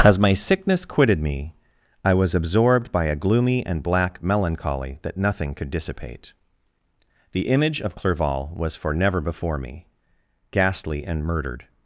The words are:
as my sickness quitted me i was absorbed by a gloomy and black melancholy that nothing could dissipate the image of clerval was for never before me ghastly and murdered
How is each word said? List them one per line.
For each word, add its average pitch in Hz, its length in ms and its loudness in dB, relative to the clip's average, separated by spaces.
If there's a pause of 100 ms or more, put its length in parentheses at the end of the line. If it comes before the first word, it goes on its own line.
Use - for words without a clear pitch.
as 202 140 8
my 202 160 4
sickness 190 500 2
quitted 110 380 2
me 73 320 -4 (500)
i 95 120 4
was 92 180 4
absorbed 113 580 2
by 82 140 0
a 76 100 0
gloomy 120 480 0
and 80 200 -4
black 90 400 -2
melancholy 80 800 -2
that 85 120 -8
nothing 92 380 -2
could 73 160 -8
dissipate - 640 -8 (1000)
the 92 140 -2
image 147 340 0
of 101 120 -6
clerval 76 640 -2
was 80 200 -4
for 78 200 -4
never 90 260 0
before 80 380 -4
me 65 260 -12 (640)
ghastly 87 560 -2
and 78 180 -4
murdered 76 420 -4 (200)